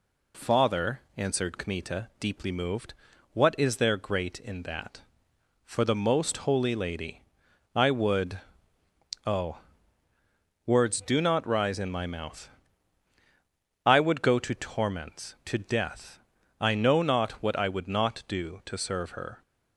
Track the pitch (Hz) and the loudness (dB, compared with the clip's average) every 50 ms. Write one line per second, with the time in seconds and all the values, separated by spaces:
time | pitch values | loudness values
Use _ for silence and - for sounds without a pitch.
0 | _ _ _ _ _ _ _ - - - 113 127 135 117 101 85 85 104 131 - | _ _ _ _ _ _ _ -12 0 2 4 4 4 4 2 0 -2 -2 -4 -6
1 | _ _ _ - 98 98 - - 95 87 - - - 107 95 90 85 - 87 92 | _ _ _ -4 -4 -2 -2 -2 -2 -4 -4 -6 -6 -4 -4 -4 -4 -6 -6 -6
2 | 113 - _ _ - 107 98 - - 98 90 87 87 87 95 117 - - - _ | -6 -10 _ _ -4 -4 -4 -4 -4 -4 -4 -2 -2 -2 -4 -4 -6 -12 -20 _
3 | - - - _ _ _ _ 110 135 160 - - 143 131 113 - 120 113 107 95 | -20 -20 -20 _ _ _ _ 4 4 4 4 2 0 0 2 2 2 2 2 0
4 | - - 101 92 90 87 - - - 98 95 90 85 - 80 80 - - - - | -2 -2 -2 -2 -2 -4 -8 -12 -12 -10 -10 -10 -8 -8 -8 -10 -10 -12 -18 -20
5 | - _ _ _ _ _ _ _ _ _ _ _ _ - - - 117 107 110 101 | -20 _ _ _ _ _ _ _ _ _ _ _ _ -6 -2 0 2 2 2 2
6 | 101 110 127 151 160 - - - - 143 139 131 123 123 117 110 95 87 85 80 | 2 2 2 2 0 -2 -6 -4 0 2 2 2 2 0 0 -2 -2 -4 -4 -6
7 | 80 82 - - _ _ _ _ _ _ _ _ _ _ _ 120 123 139 139 120 | -8 -10 -10 -16 _ _ _ _ _ _ _ _ _ _ _ 4 4 4 4 4
8 | 107 104 101 95 95 90 95 95 - - _ _ _ _ _ _ _ _ _ _ | 4 4 4 4 2 0 -6 -12 -14 -18 _ _ _ _ _ _ _ _ _ _
9 | _ _ - _ _ 110 104 95 87 82 78 - - _ _ _ _ _ _ _ | _ _ -18 _ _ -4 -2 -2 -2 -4 -8 -12 -20 _ _ _ _ _ _ _
10 | _ _ _ _ _ _ _ _ _ _ _ _ _ - 120 123 120 113 98 - | _ _ _ _ _ _ _ _ _ _ _ _ _ 2 4 4 4 4 0 -6
11 | - - 127 147 165 170 165 160 - 113 113 107 104 101 98 98 98 92 90 90 | -2 0 0 2 4 2 0 0 0 0 0 0 0 0 -2 -2 -4 -4 -4 -4
12 | 87 90 85 82 78 78 - - - - - _ _ _ _ _ _ _ _ _ | -4 -4 -6 -8 -8 -10 -12 -16 -20 -20 -20 _ _ _ _ _ _ _ _ _
13 | _ _ _ _ _ _ _ _ _ _ _ _ _ _ _ _ _ 123 131 143 | _ _ _ _ _ _ _ _ _ _ _ _ _ _ _ _ _ 6 6 8
14 | 156 160 160 - - 131 123 120 - - 117 - - - - - 110 104 95 87 | 6 4 0 2 2 2 2 2 0 -4 -6 -8 -8 -8 -2 -2 -2 0 -2 -6
15 | 76 - _ - - - - _ _ - - 110 98 - 120 113 98 80 - - | -8 -12 _ -16 -16 -16 -16 _ _ -6 -6 -6 -2 -2 -2 -2 -2 -2 -6 -14
16 | - - - _ _ _ _ _ _ _ _ _ 107 110 107 107 107 127 143 160 | -20 -20 -20 _ _ _ _ _ _ _ _ _ 0 0 2 4 4 4 4 4
17 | 170 151 131 120 110 - - - - 107 - 98 101 98 95 95 87 98 95 104 | 4 2 2 2 0 -2 -4 -4 -2 -2 0 0 -2 -2 -2 -4 -4 -2 0 0
18 | 110 113 - - - - 104 92 87 80 85 92 _ - - 92 - - 98 90 | 0 0 -2 -6 -8 -6 -4 -4 -4 -6 -10 -14 _ -12 -8 -8 -6 -4 -4 -4
19 | 87 - - - - - - - _ _ _ _ _ _ _ | -4 -6 -8 -12 -12 -12 -12 -16 _ _ _ _ _ _ _